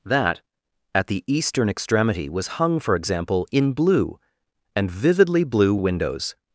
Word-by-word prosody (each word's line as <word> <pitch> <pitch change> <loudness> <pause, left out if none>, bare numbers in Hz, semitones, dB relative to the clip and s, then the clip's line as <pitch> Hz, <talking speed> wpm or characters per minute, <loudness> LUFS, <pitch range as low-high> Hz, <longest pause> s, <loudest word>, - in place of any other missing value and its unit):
That - - +1 0.5
at 95 +2 +2
the 100 -5 -4
eastern 135 -5 +1
extremity 110 -4 0
was 95 - -6
hung, 165 0 +2
for - - +1
example, 90 +1 -2
in 140 +1 +2
blue, 170 +8 +1 0.6
and 100 -2 -1
vividly 175 - +4
blue 105 - +3
windows. 95 -2 -2
110 Hz, 140 wpm, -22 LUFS, 95-155 Hz, 0.6 s, vividly